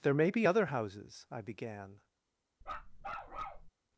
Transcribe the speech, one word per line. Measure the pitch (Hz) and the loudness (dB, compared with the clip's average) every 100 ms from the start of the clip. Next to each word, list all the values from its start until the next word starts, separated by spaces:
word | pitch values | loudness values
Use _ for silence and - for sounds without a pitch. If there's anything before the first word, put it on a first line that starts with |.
"There | 147 | 4
may | 143 165 | 6 6
be | 233 196 | 6 6
other | 208 | 6
houses" | 165 135 107 101 117 - - | 4 2 -2 -6 -14 -16 -12
I | 127 | -10
began. | 107 104 117 104 98 101 _ _ _ _ _ _ - - - - - - - - - - - _ _ | -10 -8 -8 -8 -12 -16 _ _ _ _ _ _ -10 -10 -10 -14 -10 -10 -10 -8 -8 -10 -18 _ _